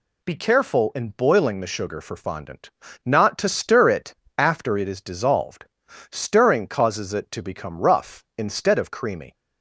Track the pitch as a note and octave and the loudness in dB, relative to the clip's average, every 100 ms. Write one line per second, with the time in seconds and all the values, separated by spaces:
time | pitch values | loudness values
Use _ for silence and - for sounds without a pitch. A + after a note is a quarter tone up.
0 | _ _ - E3 - B3 B3 C3+ G#2+ C3 | _ _ -8 -6 2 2 2 0 0 -2
1 | A2+ - C3 G3 C#3 G2 F#2 - F2 D#2 | -8 -2 2 4 2 -2 -8 -6 -8 -8
2 | - F2+ - D#2 C#2+ C2+ - _ - - | -12 -10 -8 -8 -12 -18 -20 _ -20 -12
3 | B2 C#3+ G#3+ - G3+ - - A3+ E3+ G2+ | 0 2 2 0 -4 -4 2 4 4 2
4 | - _ _ - D3+ D#3 B2+ G2+ F#2+ F#2+ | -4 _ _ -2 0 0 -4 -2 -4 -8
5 | - F2 B2 A#2 - - - _ _ - | -10 -2 0 0 -2 -14 -20 _ _ -20
6 | - - - G#3 A#3+ C3 G2 - A2+ G#2+ | -16 -12 2 4 4 2 -2 2 2 0
7 | G2 G2+ - - F2 F2+ F#2+ E2 C3 F3 | -4 -4 -4 -10 -10 -10 -10 -2 2 2
8 | - - _ - G#2+ - - F#3 F2+ - | 0 -20 _ -8 -6 -2 0 0 -2 -6
9 | A#2 F2+ B1+ _ _ _ | -8 -8 -14 _ _ _